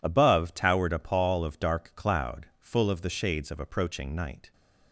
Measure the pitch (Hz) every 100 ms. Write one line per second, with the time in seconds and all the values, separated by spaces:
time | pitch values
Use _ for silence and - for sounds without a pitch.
0 | 82 85 143 87 82 - 92 92 90 82
1 | - 95 92 90 80 73 82 82 - -
2 | 107 87 62 58 - _ - 120 104 90
3 | 90 - 98 78 76 71 73 - 87 -
4 | 67 80 76 - - _ _ _ _